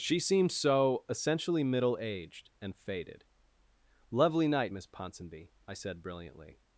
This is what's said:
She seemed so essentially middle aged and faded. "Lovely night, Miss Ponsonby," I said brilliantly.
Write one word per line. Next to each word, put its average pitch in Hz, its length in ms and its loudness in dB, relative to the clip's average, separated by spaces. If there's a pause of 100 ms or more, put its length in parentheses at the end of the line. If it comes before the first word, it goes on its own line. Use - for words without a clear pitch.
She - 160 0
seemed 185 340 4
so 135 580 4
essentially 160 540 0
middle 127 380 2
aged 95 480 -8 (100)
and 98 160 -8
faded. 80 480 -10 (840)
"Lovely 160 380 2
night, 131 260 0
Miss 98 160 -10
Ponsonby," 85 640 -14 (160)
I 98 60 -12
said 90 280 -10
brilliantly. 82 600 -14 (160)